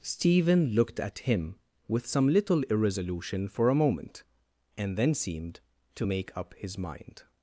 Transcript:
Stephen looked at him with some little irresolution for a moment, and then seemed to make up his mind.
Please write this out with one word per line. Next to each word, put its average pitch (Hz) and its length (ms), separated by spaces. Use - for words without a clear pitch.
Stephen 175 720
looked 113 260
at - 200
him 95 360
with 117 200
some 135 200
little 165 360
irresolution 98 840
for 117 220
a 135 60
moment, 143 480
and 98 200
then 135 160
seemed 82 460
to 117 100
make 95 340
up - 200
his 98 220
mind. - 440